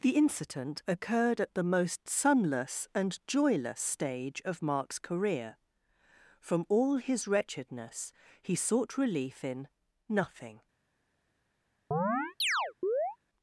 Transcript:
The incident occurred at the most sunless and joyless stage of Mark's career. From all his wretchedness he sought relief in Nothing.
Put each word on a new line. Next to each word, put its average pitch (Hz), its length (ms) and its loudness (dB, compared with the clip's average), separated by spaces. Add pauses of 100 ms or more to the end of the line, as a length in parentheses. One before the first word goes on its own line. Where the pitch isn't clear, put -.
The 262 100 6
incident 156 760 2
occurred 233 540 2
at - 160 -4
the 180 80 0
most 180 440 0
sunless 175 840 2
and 190 320 0
joyless 226 560 0
stage 131 640 -4
of 180 160 -4
Mark's 143 380 -2
career. 175 580 -4 (840)
From 170 300 -2
all 262 280 4
his 247 280 -2
wretchedness 135 880 -4 (300)
he 185 100 0
sought - 440 0
relief 160 460 -2
in 131 260 -6 (380)
Nothing. 131 540 -4 (2750)